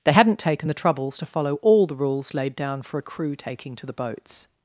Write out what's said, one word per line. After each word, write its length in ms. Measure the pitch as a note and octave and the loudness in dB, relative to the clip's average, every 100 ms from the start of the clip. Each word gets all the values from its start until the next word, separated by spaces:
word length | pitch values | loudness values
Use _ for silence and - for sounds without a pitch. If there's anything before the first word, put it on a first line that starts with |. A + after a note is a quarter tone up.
They 100 | - | 6
hadn't 280 | D#3 A3+ G#3 | 6 6 4
taken 300 | E3 D3+ D#3 | 0 -2 -2
the 60 | |
troubles 440 | D3+ F3 C#3 C3+ - | 0 0 0 -4 -6
to 80 | C3+ | -6
follow 300 | D#3 C#3+ C#3+ | -4 -2 2
all 300 | A3 G#3+ F3+ | 6 6 4
the 100 | C3+ | 0
rules 380 | C#3 C#3 C3+ | -2 -2 -4
laid 200 | D3 C3+ | -4 -4
down 280 | B2+ C#3+ C#3 | -4 -6 -6
for 160 | - D3 | -6 -8
a 40 | |
crew 320 | - - D#3 C#3+ | -8 -6 -4 -4
taking 400 | - B2+ C3+ B2 | -8 -10 -12 -12
to 100 | C3 | -12
the 80 | |
boats. 540 | C3 B2 - - - - _ | -6 -6 -8 -12 -14 -14 _